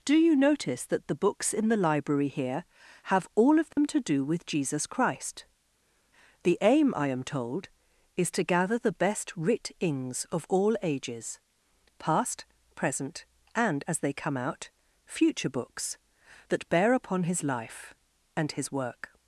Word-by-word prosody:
"Do 285 - +5
you 325 0 +7
notice 275 - +3
that - - -3
the - - -3
books 200 +5 +1
in 220 0 +1
the 230 0 +4
library 150 -5 +2
here 135 +3 -4 0.4
have 190 -4 +1
all 280 +9 +7
of 325 - -1
them 295 0 +2
to 300 +1 +1
do 150 - 0
with 165 +5 -3
Jesus 150 0 -1
Christ? 250 -1 -2 1.0
The 175 -2 +3
aim, 260 +7 +6
I 145 -1 0
am 130 -1 -3
told, 130 +6 -5 0.5
is 180 -2 +1
to 195 - 0
gather 185 +7 +2
the 225 -6 -1
best 195 +4 0
writ 200 +8 0
ings 130 -8 -2
of 175 -5 -4
all 200 +4 +3
ages, 130 - -5 0.6
past, - - 0 0.3
present, - - -3 0.3
and, 140 - +1
as 175 -3 0
they 145 -2 -1
come 150 -1 -4
out, 125 - -6 0.3
future 320 -2 +1
books, - - -5 0.5
that - - -2
bear 200 +8 +5
upon 190 -8 0
his 175 -1 0
life, 125 -6 -5 0.4
and 155 -3 -1
his 145 -1 -5
work. 130 -3 -6
175 Hz, 160 wpm, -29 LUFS, 140-220 Hz, 1.0 s, you